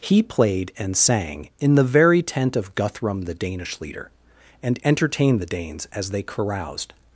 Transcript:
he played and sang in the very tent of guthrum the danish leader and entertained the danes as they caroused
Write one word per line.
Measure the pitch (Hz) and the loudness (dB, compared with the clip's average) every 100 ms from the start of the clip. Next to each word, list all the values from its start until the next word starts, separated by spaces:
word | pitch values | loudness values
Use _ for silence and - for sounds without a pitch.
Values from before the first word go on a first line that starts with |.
he | - 202 | 4 4
played | 220 - 110 95 92 - | 4 2 2 2 -4 -6
and | 98 92 | -4 0
sang | - 113 80 73 71 _ | 2 2 0 -10 -14 _
in | 143 | 4
the | 143 | 4
very | 131 143 165 175 | 4 4 6 4
tent | 170 135 131 | 0 -2 -2
of | 123 98 | -2 -4
guthrum | - 104 - 110 98 | -4 -4 -2 -4 -4
the | 87 | -6
danish | 82 92 92 85 - | -6 -6 -6 -10 -10
leader | 76 - - _ _ _ - _ | -12 -12 -16 _ _ _ -20 _
and | 127 123 | -4 0
entertained | 147 147 156 - 139 117 | 2 2 0 2 2 2
the | |
danes | 87 90 80 76 - | -2 -6 -6 -10 -10
as | 107 95 | -8 -6
they | 101 | -6
caroused | 101 - 104 101 76 71 - _ _ | -6 -6 -4 -4 -6 -10 -12 _ _